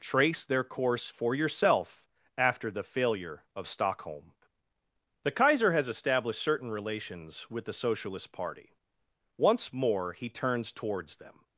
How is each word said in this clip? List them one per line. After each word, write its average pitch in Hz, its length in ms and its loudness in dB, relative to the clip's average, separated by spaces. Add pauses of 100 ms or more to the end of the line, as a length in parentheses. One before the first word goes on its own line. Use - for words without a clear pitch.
Trace 147 420 2
their 131 200 0
course 123 440 0
for 117 280 0
yourself 151 720 2 (260)
after 127 360 0
the 98 120 -6
failure 98 600 -2 (120)
of 95 120 -8
Stockholm. 82 640 -4 (920)
The - 80 0
Kaiser 233 420 6
has 143 160 2
established 120 520 0
certain 139 300 0
relations 104 800 -8
with 113 140 -8
the 107 80 -6
Socialist 104 580 -4
Party. - 400 -8 (680)
Once 208 360 2
more 104 400 0
he 120 160 -10
turns 120 420 -2
towards 98 460 -6
them. - 260 -20 (140)